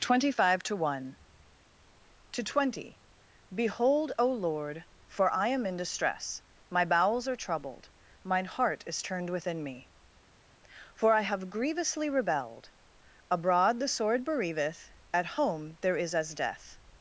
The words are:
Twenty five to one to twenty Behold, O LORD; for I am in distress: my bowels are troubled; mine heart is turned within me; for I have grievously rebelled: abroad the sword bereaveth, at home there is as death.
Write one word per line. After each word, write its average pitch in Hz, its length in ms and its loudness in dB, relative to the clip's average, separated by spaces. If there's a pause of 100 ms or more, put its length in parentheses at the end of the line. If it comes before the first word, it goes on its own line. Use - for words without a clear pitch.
Twenty 254 380 2
five 185 240 4
to 208 120 -2
one 139 400 -2 (1160)
to 240 120 -6
twenty - 560 -2 (540)
Behold, 247 640 2
O 247 140 4
LORD; 160 520 -4 (220)
for - 260 2
I 196 180 0
am 254 180 0
in 180 100 -4
distress: - 640 -4 (300)
my 175 140 2
bowels 196 420 4
are 262 80 -2
troubled; 143 520 -6 (360)
mine 185 220 0
heart 190 400 0
is - 160 -6
turned 180 280 -4
within 170 320 -2
me; 131 300 -10 (1040)
for 220 180 4
I 214 160 4
have 190 220 -4
grievously 302 580 -2
rebelled: 151 640 -2 (600)
abroad 180 500 4
the 269 80 -2
sword 233 360 0
bereaveth, 165 680 -2 (220)
at 175 240 0
home 160 480 -2
there 185 160 2
is 165 160 -2
as 160 220 0
death. 123 440 -6 (220)